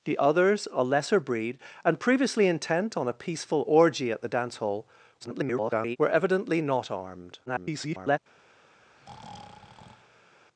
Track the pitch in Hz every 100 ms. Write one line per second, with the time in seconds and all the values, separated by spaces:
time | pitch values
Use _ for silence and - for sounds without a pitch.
0 | - - 143 160 190 208 - 147 127 143
1 | 143 208 135 117 113 139 - - 175 160
2 | - 254 262 - 190 165 - 170 220 175
3 | 123 - - 165 - 156 - 151 165 135
4 | 123 107 117 123 120 - 107 101 - -
5 | - _ 117 - 139 117 110 110 113 123
6 | 151 160 175 185 - 165 147 131 107 98
7 | 92 90 90 - - 127 175 151 147 175
8 | 135 147 _ _ _ _ _ _ _ _
9 | - - - - - - - - - -
10 | _ _ _ _ _